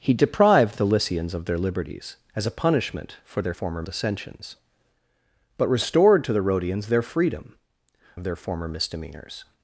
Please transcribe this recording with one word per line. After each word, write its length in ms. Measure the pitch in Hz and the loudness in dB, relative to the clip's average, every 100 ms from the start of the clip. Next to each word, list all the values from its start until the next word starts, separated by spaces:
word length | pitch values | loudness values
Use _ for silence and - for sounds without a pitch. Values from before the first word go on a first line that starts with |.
He 120 | - | 2
deprived 640 | 120 139 - 208 180 110 - | 2 2 4 6 6 4 2
the 60 | |
Lycians 500 | 101 107 - 85 85 | 2 2 0 -4 -4
of 100 | 87 | -6
their 140 | 82 85 | -4 -2
liberties, 580 | 92 92 82 - - - _ | -2 -4 -8 -12 -16 -20 _
as 120 | 110 107 | -6 -6
a 40 | |
punishment 680 | - 165 147 - 87 - - | -2 0 0 -2 -10 -12 -20
for 200 | _ - | _ -6
their 100 | 90 | -4
former 320 | 85 90 82 | -4 -6 -6
dissensions; 760 | 82 - 113 98 - - - - _ _ _ _ _ _ _ _ _ - | -8 -4 -4 -4 -8 -16 -20 -20 _ _ _ _ _ _ _ _ _ -2
but 100 | 110 | 2
restored 560 | 123 - 160 202 190 | 2 2 6 6 6
to 80 | 135 | 4
the 80 | 104 | 0
Rhodians 460 | 95 95 87 98 104 | 2 0 0 -4 0
their 160 | 117 | 0
freedom, 540 | 117 165 175 78 - _ _ _ _ _ _ | 0 0 0 -2 -12 _ _ _ _ _ _
of 100 | - | -8
their 120 | 90 82 | -6 -6
former 320 | - 85 82 | -6 -6 -6
misdemeanors. 760 | 80 - 82 80 76 - - - _ | -6 -6 -8 -10 -14 -18 -20 -20 _